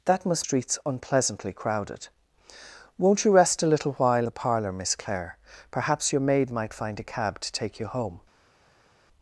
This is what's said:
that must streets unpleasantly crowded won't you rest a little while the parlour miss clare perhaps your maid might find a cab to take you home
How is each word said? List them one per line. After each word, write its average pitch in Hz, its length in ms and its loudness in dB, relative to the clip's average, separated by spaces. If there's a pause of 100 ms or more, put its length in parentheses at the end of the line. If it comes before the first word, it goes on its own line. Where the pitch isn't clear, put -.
that 185 200 2
must 170 220 -2
streets - 440 -2
unpleasantly 123 680 -2
crowded - 560 -6 (880)
won't 196 260 4
you 214 80 6
rest 180 300 6
a 165 60 4
little 147 240 2
while 120 340 4
the 117 80 -2
parlour 110 400 0
miss 92 240 -4
clare 87 420 -6 (320)
perhaps 147 420 -2
your 139 100 0
maid 139 280 2
might 110 240 -6
find 107 240 -6
a 110 60 -10
cab 101 360 -4
to - 120 -10
take - 260 -6
you 113 80 -6
home 101 340 -6 (1000)